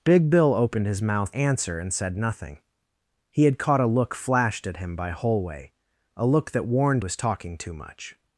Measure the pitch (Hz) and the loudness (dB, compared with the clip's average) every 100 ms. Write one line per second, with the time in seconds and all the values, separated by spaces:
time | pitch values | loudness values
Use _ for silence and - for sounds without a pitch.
0 | 156 180 156 170 151 110 120 113 101 98 | 6 6 6 4 4 4 2 0 -2 0
1 | 107 104 98 - 143 131 - 82 92 - | 0 0 -2 -2 0 0 -2 -6 -6 -4
2 | 95 92 113 107 71 71 _ _ _ _ | -4 -2 -4 -4 -12 -14 _ _ _ _
3 | _ _ _ - 147 131 - 139 120 120 | _ _ _ 2 2 2 0 2 2 2
4 | 120 - - 127 117 - 98 90 92 85 | 0 -4 0 2 2 -2 -10 -8 -8 -6
5 | 87 85 117 110 87 73 67 _ _ _ | -6 -4 -2 -2 -4 -10 -16 _ _ _
6 | _ - 120 151 - 123 95 123 139 131 | _ -4 2 2 0 -4 0 2 2 2
7 | 95 - 120 98 87 82 - 80 - - | -2 -4 -4 -4 -8 -10 -10 -12 -14 -16
8 | - - _ | -20 -20 _